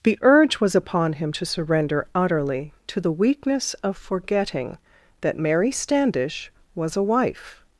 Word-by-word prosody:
The 220 -3 +3
urge 285 +2 +7
was 205 -4 +2
upon 175 -3 +1
him 155 0 -5
to 165 +4 -5
surrender 160 -4 -1
utterly 150 -6 -1 0.2
to 200 - -4
the 175 -3 0
weakness 270 - 0
of 195 -1 -3
forgetting 190 - -3 0.5
that - - -1
Mary 160 +8 +2
Standish 260 - -1 0.2
was 160 -2 -5
a 195 - +2
wife. 230 +5 -1
180 Hz, 145 wpm, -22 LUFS, 155-215 Hz, 0.5 s, urge